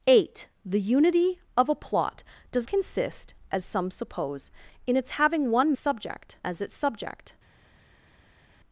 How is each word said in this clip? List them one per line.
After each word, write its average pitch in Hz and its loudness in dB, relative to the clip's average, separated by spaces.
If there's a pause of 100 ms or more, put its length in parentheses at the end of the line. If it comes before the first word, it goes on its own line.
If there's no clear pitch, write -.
Eight 247 4 (180)
The 196 0
Unity 339 2 (140)
of 254 4
a 302 2
Plot - -4 (280)
does 233 -2
consist, - -4 (180)
as 185 -2
some 185 -4
suppose, 143 -6 (340)
in 247 2
its 254 -2
having 294 2
one 269 4
subject - -6
as 180 -4
its - -8
subject. - -6 (1400)